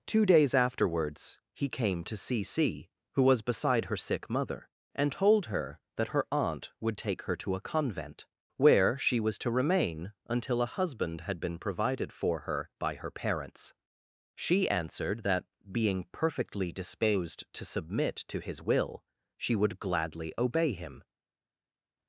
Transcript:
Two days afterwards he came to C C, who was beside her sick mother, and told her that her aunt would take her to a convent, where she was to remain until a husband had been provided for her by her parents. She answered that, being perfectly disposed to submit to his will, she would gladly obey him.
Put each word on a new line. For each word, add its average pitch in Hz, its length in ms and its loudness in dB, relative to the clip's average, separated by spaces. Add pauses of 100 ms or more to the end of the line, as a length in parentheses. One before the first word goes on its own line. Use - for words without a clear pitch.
Two 220 200 4
days 156 280 8
afterwards 85 840 2 (160)
he 139 160 -2
came 98 340 0
to 107 140 -6
C 113 260 -2
C, 95 460 -2 (220)
who 139 100 2
was 127 200 6
beside 120 440 0
her 110 100 -2
sick - 340 -4
mother, 117 400 -4 (260)
and 143 160 0
told 208 340 4
her 78 340 -4 (160)
that 113 140 -2
her 143 220 0
aunt 90 480 -2
would 110 180 -2
take - 260 -4
her 90 120 -2
to 95 180 -4
a 95 60 -4
convent, 92 680 -4 (300)
where 127 420 6
she 123 220 0
was 107 180 0
to 120 140 -2
remain 117 600 0 (140)
until 120 360 0
a 120 120 -2
husband 98 480 -2
had 87 180 -4
been 85 180 -4
provided 107 540 -2
for 85 280 -2
her 73 300 -4 (100)
by 78 160 -2
her 78 140 -8
parents. 80 640 -6 (600)
She 190 340 0
answered 90 540 -2
that, 92 220 0 (240)
being 98 420 2
perfectly 107 600 -2
disposed 95 720 0 (100)
to 101 120 -8
submit 101 500 -2 (120)
to 90 120 -4
his 78 220 -8
will, 101 420 0 (320)
she - 200 -2
would 101 240 0
gladly 82 580 -2
obey 123 340 0
him. 78 320 -10 (1040)